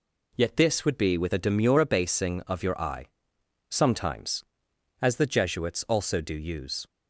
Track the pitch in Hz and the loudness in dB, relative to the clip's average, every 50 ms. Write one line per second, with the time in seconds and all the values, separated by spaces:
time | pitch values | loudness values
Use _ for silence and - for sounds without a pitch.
0 | _ _ _ _ _ _ _ - 120 113 - - 160 160 - - - 156 135 - | _ _ _ _ _ _ _ 0 0 0 4 4 4 4 4 0 0 -2 0 2
1 | 107 95 90 85 87 87 - 95 - 107 101 104 110 120 135 151 160 135 - 92 | 2 2 4 2 2 0 0 0 0 0 2 4 4 4 4 4 4 2 2 0
2 | 90 90 - - 98 90 87 90 - - 92 85 - 92 92 - 82 76 67 64 | 0 0 -2 -2 -2 -2 -4 -4 -4 -4 -4 -2 -2 -4 -2 -2 -4 -6 -6 -8
3 | 65 _ _ _ _ _ _ _ _ _ _ _ _ _ - - 156 135 110 - | -14 _ _ _ _ _ _ _ _ _ _ _ _ _ 0 2 4 4 2 2
4 | - 82 65 53 - - - - _ _ _ _ _ _ _ _ _ _ _ _ | -2 -4 -4 -4 -6 -8 -8 -8 _ _ _ _ _ _ _ _ _ _ _ _
5 | - 127 120 - 151 131 - 117 98 87 - 87 82 85 - - - - 117 107 | 0 0 2 2 -2 0 2 0 0 0 -2 -4 -6 -4 -4 -6 -2 0 0 0
6 | - - - 87 80 - 80 76 76 85 82 76 65 65 - - - _ _ _ | 0 0 -2 -2 -2 -4 -8 -6 -6 -6 -6 -8 -8 -8 -8 -10 -10 _ _ _
7 | _ | _